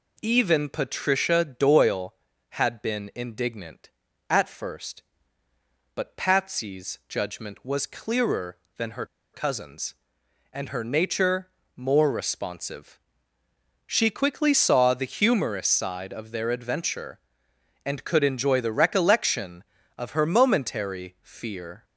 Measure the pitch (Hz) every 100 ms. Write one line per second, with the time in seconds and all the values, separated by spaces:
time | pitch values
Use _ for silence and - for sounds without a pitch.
0 | _ _ 214 240 196 151 147 - 135 -
1 | - 135 - 170 165 127 135 151 120 95
2 | 92 _ _ _ _ - 123 117 110 107
3 | 101 120 123 110 123 113 85 - - _
4 | _ _ _ 175 190 - 98 78 - -
5 | _ _ _ _ _ _ _ _ _ -
6 | - - - 190 185 - 107 95 92 -
7 | _ 120 104 - 107 101 127 139 - -
8 | - 240 226 107 90 - _ - 113 110
9 | 113 _ _ - 147 117 76 73 - _
10 | _ _ _ _ _ 139 143 127 113 147
11 | 180 - 185 185 185 _ _ - 127 147
12 | 151 113 - - 95 90 - 73 - -
13 | _ _ _ _ _ _ _ _ _ -
14 | 226 - 277 - 302 277 - 139 127 123
15 | 131 - 208 233 131 101 - - 101 90
16 | 95 110 110 113 113 120 117 147 175 -
17 | 73 - _ _ _ _ _ _ 139 143
18 | - 160 143 127 139 131 113 110 170 196
19 | 175 233 - - 92 87 - _ _ -
20 | 123 156 156 196 262 180 127 113 101 95
21 | 92 _ - - 117 95 85 95 _